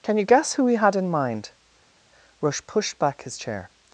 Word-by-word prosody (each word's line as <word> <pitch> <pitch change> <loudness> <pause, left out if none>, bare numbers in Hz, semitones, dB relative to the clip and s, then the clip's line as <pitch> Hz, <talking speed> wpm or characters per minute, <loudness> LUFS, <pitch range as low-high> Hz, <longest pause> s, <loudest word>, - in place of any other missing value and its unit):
Can 215 -1 0
you 210 - +1
guess 260 +9 +5
who 275 - +1
he 240 -1 +3
had 205 -3 +4
in 185 -2 -1
mind?" 120 -9 -3 0.9
Rush 145 -2 -2
pushed 215 -2 -3
back 145 -4 -2
his - - -10
chair - - -9
195 Hz, 200 wpm, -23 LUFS, 145-220 Hz, 0.9 s, guess